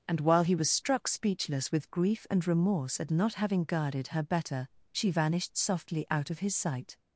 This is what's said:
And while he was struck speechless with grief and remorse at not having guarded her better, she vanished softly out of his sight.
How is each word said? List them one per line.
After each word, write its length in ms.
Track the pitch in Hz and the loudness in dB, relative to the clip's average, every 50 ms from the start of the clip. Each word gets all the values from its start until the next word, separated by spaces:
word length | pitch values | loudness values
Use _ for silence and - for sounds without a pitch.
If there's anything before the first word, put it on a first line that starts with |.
| _ | _
And 120 | - 170 151 | -2 -2 2
while 220 | 147 156 165 170 | 4 4 6 6
he 140 | 170 165 185 | 6 4 2
was 160 | 156 156 - | 2 2 0
struck 360 | - - _ - 269 247 _ | 0 -2 _ 0 0 0 _
speechless 640 | - - - - 214 185 - - - 147 135 - - | -6 -6 -2 0 -2 0 0 -4 -4 -2 -4 -2 -2
with 200 | - 156 - _ | -2 -2 -2 _
grief 340 | - 175 180 196 220 - - - | -2 0 2 2 2 -2 -4 0
and 160 | 214 185 160 | 0 0 2
remorse 520 | 180 170 170 175 196 208 160 131 127 - - | 2 2 4 4 2 2 0 -2 -4 -4 -6
at 120 | 165 143 | -2 0
not 240 | 160 165 196 226 - | 2 2 2 0 0
having 300 | - 208 196 202 180 165 | -2 -2 0 2 0 0
guarded 440 | - 175 160 151 139 143 135 131 - | 0 0 0 0 0 -2 -4 -6 -2
her 140 | - 160 | -4 -4
better, 460 | 151 - 175 170 160 - 143 131 127 - _ - - _ | -2 0 -2 -2 -2 -2 -4 -6 -6 -8 _ -20 -20 _
she 200 | - - - 196 | -6 -2 -2 0
vanished 480 | 151 170 156 156 165 180 - - _ | 2 2 2 2 0 0 -4 -4 _
softly 480 | - - - 190 165 - - 170 156 - _ | -4 0 0 -2 -2 -2 -4 -4 -4 -2 _
out 220 | 156 151 143 - | -2 -2 0 -4
of 80 | 170 - | -6 -4
his 160 | 190 202 - | -4 -4 -4
sight. 420 | - - 170 131 127 127 - - _ _ _ _ | -2 -4 -4 -4 -4 -8 -10 -18 _ _ _ _